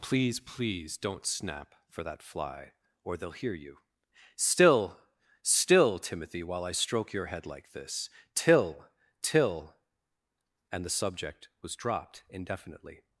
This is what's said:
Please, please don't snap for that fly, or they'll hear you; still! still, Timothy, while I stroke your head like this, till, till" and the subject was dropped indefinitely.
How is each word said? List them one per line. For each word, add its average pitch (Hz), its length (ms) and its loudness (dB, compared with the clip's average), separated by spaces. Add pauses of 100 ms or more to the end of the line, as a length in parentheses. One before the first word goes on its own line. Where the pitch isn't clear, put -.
Please, 127 380 0
please 92 580 -6
don't 98 280 -6
snap 73 500 -6 (140)
for - 140 -10
that 78 200 -10
fly, 69 500 -8 (300)
or 90 120 -6
they'll 87 160 -10
hear 113 220 -6
you; 71 240 -12 (580)
still! 123 640 6 (460)
still, 139 560 6
Timothy, 85 420 -8
while 90 240 -4
I 90 60 -4
stroke - 420 -2
your 92 140 -4
head 87 180 -8
like 71 260 -12
this, - 380 -8 (240)
till, 110 560 4 (320)
till" 92 540 0 (960)
and 90 120 -4
the 87 60 -6
subject 87 600 -4 (120)
was - 140 -8
dropped 95 560 -6
indefinitely. 87 720 -12 (160)